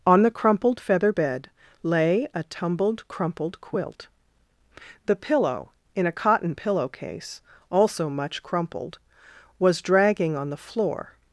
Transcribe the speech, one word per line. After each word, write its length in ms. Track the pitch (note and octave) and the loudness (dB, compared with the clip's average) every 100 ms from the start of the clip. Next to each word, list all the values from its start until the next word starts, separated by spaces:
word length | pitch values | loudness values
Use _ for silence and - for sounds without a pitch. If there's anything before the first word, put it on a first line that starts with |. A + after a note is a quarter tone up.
On 180 | - F#3 | 6 6
the 80 | A3+ | 6
crumpled 480 | - A3 G#3+ B3 B3+ | 2 2 2 0 -2
feather 340 | - F#3 G#3 | -2 2 2
bed 380 | G#3 D3 B2+ C3+ _ _ _ | 0 -2 -4 -10 _ _ _
lay 460 | E3 E3+ D#3+ G3 C#4+ | -2 2 2 2 -2
a 120 | E3+ | -8
tumbled, 600 | - - F3 F3 G3+ A3 - | -10 -6 -4 0 0 -2 -10
crumpled 500 | - E3+ - D#3+ - | -4 -4 -4 -8 -8
quilt. 480 | - - D#3 - - _ _ _ _ _ _ - - - - | -8 -8 -8 -12 -20 _ _ _ _ _ _ -20 -20 -10 -2
The 80 | |
pillow, 560 | G3 - D4 D#3+ A2+ - _ _ | -2 2 2 2 -2 -10 _ _
in 120 | - F3 | -2 -2
a 60 | |
cotton 420 | E3 A3 A3 E3+ | 0 2 2 0
pillow 320 | D3 G#3+ F#3+ C3 | -4 -2 -2 -2
case, 540 | - - - - - _ - _ | -6 -12 -12 -14 -18 _ -20 _
also 400 | F3+ G#3+ - D#3 | 2 2 2 -4
much 320 | C#3 C#3+ - | -4 -6 -10
crumpled, 580 | - F3 E3+ - C3 - _ _ - - _ _ | -6 -4 -4 -8 -10 -14 _ _ -20 -20 _ _
was 220 | F#3 E3 | 2 2
dragging 560 | - F#3+ G3+ G3+ E3 D3 | 2 4 4 2 -2 -2
on 120 | C#3+ | -6
the 80 | C#3+ | -10
floor. 600 | - A3+ F#3+ - - _ _ | -8 -4 -2 -4 -10 _ _